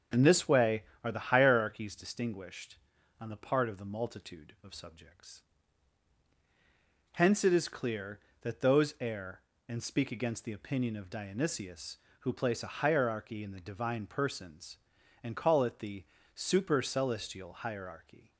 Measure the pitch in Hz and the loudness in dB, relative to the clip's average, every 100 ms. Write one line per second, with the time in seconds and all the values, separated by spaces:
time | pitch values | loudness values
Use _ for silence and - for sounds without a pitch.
0 | _ 120 143 175 - 135 113 110 - _ | _ 6 6 6 6 6 6 2 -6 _
1 | 117 107 - 127 135 120 107 - 107 - | -6 -6 4 6 8 6 2 -6 -10 -10
2 | - - 120 95 90 - - - _ _ | -14 -6 -6 -6 -12 -16 -18 -20 _ _
3 | _ _ 113 104 - 131 117 95 101 104 | _ _ -12 -12 -2 0 0 -4 -8 -6
4 | 117 - - 85 76 _ 101 - 87 80 | -6 -8 -16 -18 -20 _ -18 -16 -16 -20
5 | 78 _ - - _ _ _ _ _ _ | -20 _ -20 -20 _ _ _ _ _ _
6 | _ _ _ _ _ _ _ _ _ _ | _ _ _ _ _ _ _ _ _ _
7 | _ - 180 208 196 175 - - 123 107 | _ 4 4 6 4 4 2 -4 -4 -2
8 | 98 107 _ _ 120 113 131 143 151 - | -6 -12 _ _ -8 0 4 4 4 -2
9 | 120 107 92 92 _ _ - 117 - - | -6 -6 -8 -14 _ _ -10 -8 -4 -4
10 | 135 113 120 113 - 104 - 135 120 107 | -2 -4 -6 -6 -10 -12 -6 -2 -2 -4
11 | 92 107 101 101 165 - 95 85 - - | -8 -10 -8 -4 -4 -4 -10 -12 -16 -16
12 | _ _ 131 - 131 113 113 - 143 160 | _ _ -8 -2 -2 -2 -6 0 2 2
13 | 120 110 - 110 101 95 95 95 117 117 | 2 -2 -8 -10 -8 -10 -12 -6 -4 -4
14 | 101 - 139 - 90 76 - - _ _ | -6 -4 -4 -4 -14 -18 -20 -20 _ _
15 | _ _ 117 110 160 156 120 - 107 101 | _ _ -10 0 4 4 2 -2 -10 -10
16 | - _ _ - - 185 190 143 - 135 | -14 _ _ -12 0 0 4 0 0 -2
17 | 135 110 - 98 87 87 120 104 92 82 | -2 -2 -6 -12 -14 -8 -8 -6 -10 -12
18 | _ - _ | _ -20 _